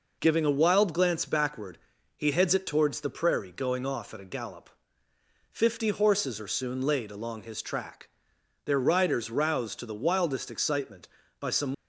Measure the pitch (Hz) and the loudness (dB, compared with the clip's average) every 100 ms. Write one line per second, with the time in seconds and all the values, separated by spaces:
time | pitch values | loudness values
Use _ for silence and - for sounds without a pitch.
0 | _ _ 160 156 151 143 165 190 202 156 | _ _ 4 4 2 4 6 6 4 2
1 | 180 170 139 151 147 - 98 85 _ _ | 2 0 -2 0 0 -4 -10 -12 _ _
2 | _ _ 147 139 185 185 - 151 151 123 | _ _ 0 2 2 2 2 2 2 0
3 | 139 - 170 139 101 85 127 127 135 131 | -6 0 0 0 -4 -4 -2 0 -2 -4
4 | 104 101 98 123 117 87 - _ _ _ | -8 -12 -8 -8 -8 -10 -18 _ _ _
5 | _ _ _ _ _ - 226 - 220 196 | _ _ _ _ _ 2 2 2 -2 2
6 | 208 196 139 107 101 - 127 131 135 143 | 4 4 0 -6 -6 -4 -2 -2 0 0
7 | 107 104 117 113 113 110 - 131 98 - | -2 -6 -6 -6 -8 -10 -6 -6 -6 -14
8 | - _ _ _ _ _ - 143 127 180 | -20 _ _ _ _ _ -2 2 2 2
9 | 180 127 104 120 156 147 113 - 113 107 | 2 0 0 0 0 0 -2 -6 -8 -2
10 | 143 190 170 135 - 117 - 147 135 95 | 0 2 0 -2 -6 -6 -2 -2 -4 -12
11 | - _ _ _ 139 - 135 135 | -20 _ _ _ -4 -2 -2 -4